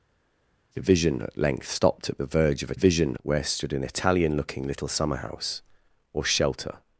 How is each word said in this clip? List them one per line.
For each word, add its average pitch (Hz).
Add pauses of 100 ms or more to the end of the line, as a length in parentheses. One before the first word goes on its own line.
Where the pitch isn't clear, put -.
(720)
The 67
vision, 78
at -
length, 67
stopped -
at -
the 69
verge 76
of 62
a -
vision 82
where 73
stood -
an 67
Italian 85
looking 71
little 69
summer 73
house, - (520)
or 73
shelter. - (200)